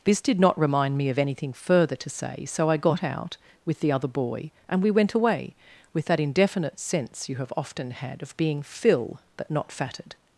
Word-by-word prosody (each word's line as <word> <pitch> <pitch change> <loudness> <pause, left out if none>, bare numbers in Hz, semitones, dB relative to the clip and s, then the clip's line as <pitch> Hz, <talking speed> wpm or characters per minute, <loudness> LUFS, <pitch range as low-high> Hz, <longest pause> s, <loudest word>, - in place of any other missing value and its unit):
This 205 0 +4
did 265 -9 +2
not 185 -1 +6
remind 140 -2 +2
me 140 -1 0
of 130 - 0
anything 140 -1 -2
further 170 0 +3
to 140 - -10
say, - - -7
so 160 +3 0
I 160 - +4
got 170 +3 +2
out, 175 -1 -5 0.3
with 160 -3 -3
the 155 - +3
other 140 +1 0
boy, 130 +3 -4 0.2
and 185 +1 +1
we 215 - +4
went 210 -1 +4
away 230 -3 +1 0.4
with 160 -3 -2
that 170 -3 +3
indefinite 175 +2 +2
sense 165 -11 -4
you 135 - -6
have 130 -2 -7
often 135 -4 -6
had 125 +3 -10
of 145 - -13
being 155 -3 0
fill - - +1
but - - -10
not - - -2
fatted. - - -8
155 Hz, 210 wpm, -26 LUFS, 140-180 Hz, 0.4 s, not